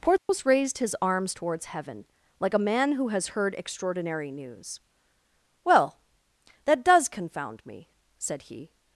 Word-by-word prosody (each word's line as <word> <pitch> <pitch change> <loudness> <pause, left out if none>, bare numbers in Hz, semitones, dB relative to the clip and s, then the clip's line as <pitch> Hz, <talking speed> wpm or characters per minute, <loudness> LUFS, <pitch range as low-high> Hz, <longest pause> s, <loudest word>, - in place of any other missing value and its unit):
Porthos 380 0 +2
raised 265 0 +3
his 235 -4 -1
arms 185 0 0
towards 170 -1 -6
heaven, 135 - -11 0.3
like 195 +2 -1
a - - +5
man 240 +8 +2
who 270 -3 -2
has 195 -5 -2
heard 200 -2 -2
extraordinary 170 -5 -5
news. 135 -3 -12 0.8
"Well, 360 +1 +5 0.7
that 295 -3 +4
does 355 -6 +8
confound 145 - -9
me," - - -19 0.3
said - - -5
he. - - -16
195 Hz, 140 wpm, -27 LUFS, 165-270 Hz, 0.8 s, does